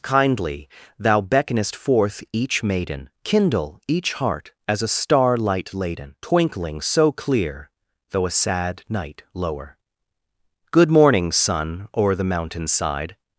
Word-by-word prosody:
Kindly 130 - +1 0.3
thou 105 -2 +3
beckonest 115 -1 0
forth 105 -6 0
each 120 +3 -1
maiden; 85 - -4
Kindle 185 - +1
each 170 +6 -1
heart 110 - -4
as 105 +1 -1
a 115 - -2
star 125 +2 +3
light 95 -5 -3
laden, 85 -7 -7
Twinkling 100 - -1
so 155 - +3
clear, 85 - -3 0.4
though 95 -1 0
a - - -5
sad 90 +1 0
night 95 -9 -7
lower! 75 -6 -7 1.0
Good 170 0 +7
morning, 140 - +6
sun, 80 +8 +1
o'er 100 -3 +3
the 95 - -3
mountain 85 -2 -4
side! 75 +4 -1
95 Hz, 130 wpm, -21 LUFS, 85-130 Hz, 1.0 s, Good